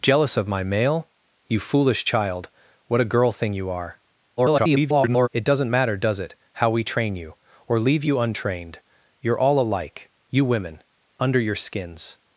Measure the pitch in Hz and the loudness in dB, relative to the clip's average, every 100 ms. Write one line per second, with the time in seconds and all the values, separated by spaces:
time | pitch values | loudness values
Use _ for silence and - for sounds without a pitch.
0 | - 143 143 - 101 98 95 101 127 160 | 4 4 2 0 -2 -4 -2 0 0 -2
1 | - _ _ _ _ 110 - 143 139 113 | -6 _ _ _ _ -4 0 2 2 0
2 | - 117 101 90 - _ _ _ _ 120 | 0 -2 -2 -6 -10 _ _ _ _ 0
3 | 113 120 123 - 110 98 92 90 87 - | 2 2 2 0 -4 -4 -4 -6 -8 -14
4 | _ _ _ - 131 147 - 139 147 143 | _ _ _ -2 2 4 4 2 2 2
5 | 127 123 123 120 107 139 127 123 123 98 | 2 2 2 0 0 0 2 0 0 0
6 | 110 95 87 - _ - 117 113 113 123 | -2 -2 -6 -12 _ 0 0 2 -2 -4
7 | 110 92 80 - _ _ - 117 117 151 | -4 -6 -10 -16 _ _ -2 2 2 2
8 | 147 135 117 107 107 90 85 82 _ _ | 0 0 0 -2 -4 -6 -10 -18 _ _
9 | _ _ 117 117 135 143 113 98 78 - | _ _ -2 2 2 2 0 -2 -6 -12
10 | - _ _ 127 131 117 87 80 _ _ | -20 _ _ 0 2 0 -2 -12 _ _
11 | _ - 131 127 107 101 - 104 87 82 | _ -4 0 2 0 -4 -4 -6 -8 -10
12 | - - _ | -10 -10 _